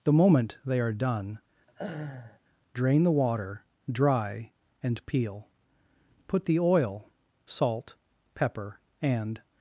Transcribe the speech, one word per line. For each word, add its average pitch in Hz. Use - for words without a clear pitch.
The 147
moment 156
they 131
are 117
done, 107
drain 131
the 175
water, 117
dry 113
and 120
peel. 107
Put 190
the 160
oil, 156
salt, 117
pepper 104
and 113